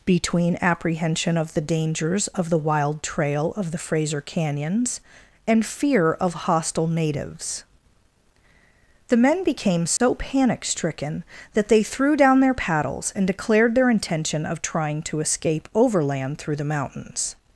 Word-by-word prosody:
Between 175 -1 +2
apprehension 170 -1 0
of 160 0 -3
the 170 - -1
dangers 160 +4 -1
of 185 -3 -4
the 170 - +3
wild 150 -1 -1
trail 150 0 -1
of 200 -7 -5
the 180 - -5
Fraser 155 -3 -2
canyons 170 +9 -2 0.5
and 225 -1 +4
fear 225 - +2
of 185 0 -2
hostile 165 -1 0
natives, 160 -2 -4 1.5
the 245 - +4
men 295 +10 +4
became 200 - 0
so 245 +10 +3
panic 265 -5 0
stricken 155 -1 -3 0.3
that 215 -1 +1
they 220 -2 +6
threw 275 +8 +1
down 265 -3 +7
their 265 -1 +5
paddles 160 -10 -2
and 195 -2 0
declared 220 +4 +3
their 255 -1 +5
intention 160 -7 -1
of 165 -2 -6
trying 155 -2 -3
to 155 - -4
escape 155 0 -1
overland 150 - +1
through 150 - -4
the 150 - -5
mountains. 145 - -4
170 Hz, 145 wpm, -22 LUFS, 155-215 Hz, 1.5 s, down